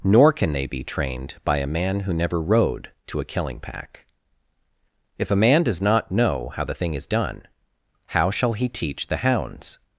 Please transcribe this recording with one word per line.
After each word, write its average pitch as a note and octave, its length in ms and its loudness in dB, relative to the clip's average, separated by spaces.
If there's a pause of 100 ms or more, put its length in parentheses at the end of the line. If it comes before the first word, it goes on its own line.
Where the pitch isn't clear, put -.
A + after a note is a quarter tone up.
Nor A2+ 300 8
can D#2+ 200 0
they C#2 120 0
be C2 180 -8
trained C2 600 -4
by D2+ 140 2
a C#2 100 0
man F#2 340 -2
who F#2 120 -2
never E2+ 280 0
rode E2 480 0 (180)
to - 120 -4
a C#2 60 -4
killing C#2 340 -4
pack. - 460 -14 (1120)
If G2+ 100 -4
a G2+ 60 2
man B2 280 4
does F#2+ 180 0
not G#2 300 0
know D#2 440 0
how D2+ 80 -4
the C#2 100 -4
thing E2 220 -2
is C#2 120 -4
done, C#2+ 360 -2 (680)
how E2+ 220 2
shall A#2 240 0
he A#2+ 140 -2
teach - 400 -6
the D#2+ 100 -2
Hounds E2 640 -2 (180)